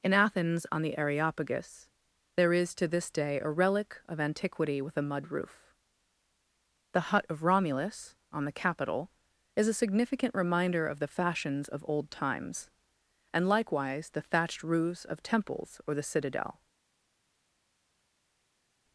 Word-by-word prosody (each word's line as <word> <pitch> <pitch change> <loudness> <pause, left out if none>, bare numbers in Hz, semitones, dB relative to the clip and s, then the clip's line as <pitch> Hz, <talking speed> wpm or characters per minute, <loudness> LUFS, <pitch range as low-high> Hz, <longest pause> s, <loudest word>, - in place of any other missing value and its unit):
In 190 - +4
Athens 185 -5 +5
on 155 - +1
the 155 -1 -2
Areopagus 150 -1 -1 0.4
there 175 -1 +6
is 175 0 +3
to 175 - +1
this 175 +1 -1
day 145 -3 0
a 155 - -2
relic 195 +5 +2
of 165 -3 -8
antiquity 150 -2 -1
with 150 +5 -8
a 145 - +1
mud 140 -1 -4
roof. - - -8 1.2
The 180 -1 +2
hut 205 - +5
of 160 -2 -6
Romulus 180 -1 +2 0.2
on 145 -1 -3
the 145 - -3
Capitol 165 +1 -1 0.5
is 215 +1 +5
a 225 - +4
significant 240 +4 +1
reminder 175 -3 +2
of 145 0 -5
the 145 - -1
fashions 150 -4 -1
of 145 0 -8
old 150 -1 -2
times, - - -4 0.6
and 175 +3 +3
likewise 155 -8 +1
the 150 - -4
thatched 165 0 +1
roofs 165 +2 0
of - - -8
temples 225 -3 -2
or 150 - -1
the 145 0 -2
Citadel. 145 -3 -3
165 Hz, 145 wpm, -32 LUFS, 150-180 Hz, 1.2 s, there